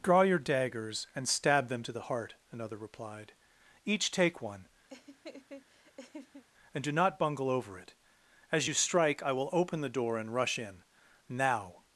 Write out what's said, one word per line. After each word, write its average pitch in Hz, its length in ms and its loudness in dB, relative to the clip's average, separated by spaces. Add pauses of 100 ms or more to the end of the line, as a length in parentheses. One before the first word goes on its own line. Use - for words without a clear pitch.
"Draw 185 200 8
your 185 160 4
daggers 123 640 -2 (100)
and 131 140 -4
stab 143 380 2
them 120 160 -4
to 123 80 -10
the 113 100 -8
heart," 113 380 -6 (160)
another 113 240 -10
replied. 107 560 -14 (520)
"Each 208 280 0
take 175 280 2
one, 101 280 -10 (2000)
and 139 100 -4
do 143 80 -2
not 180 260 2
bungle 135 320 0
over 104 280 -2
it. - 160 -20 (580)
As 156 160 2
you 151 80 -2
strike 160 500 2
I 139 80 0
will 135 220 -2
open 175 280 2
the 139 80 -4
door 117 280 0
and 110 160 -6
rush 123 260 0
in. 98 240 -12 (460)
Now!" 123 540 0 (120)